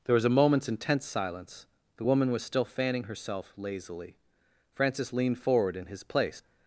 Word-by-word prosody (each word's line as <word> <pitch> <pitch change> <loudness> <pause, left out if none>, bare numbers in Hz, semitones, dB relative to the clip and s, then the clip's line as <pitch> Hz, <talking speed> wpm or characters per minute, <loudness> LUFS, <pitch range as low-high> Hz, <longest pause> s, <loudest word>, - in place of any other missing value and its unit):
There 120 - +5
was 115 0 +4
a - - +6
moment's 140 +2 +5
intense 135 +5 -1
silence. 90 -6 -6 0.3
The 115 - -7
woman 135 0 +4
was 115 -1 -2
still 125 +1 0
fanning 125 +1 -2
herself 100 -3 -8
lazily. 95 -4 -9 0.5
Francis 135 -1 -1
leaned 125 0 0
forward 120 -8 +2
in 90 -1 -9
his 100 -1 -12
place. - - -1
120 Hz, 170 wpm, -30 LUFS, 100-130 Hz, 0.5 s, a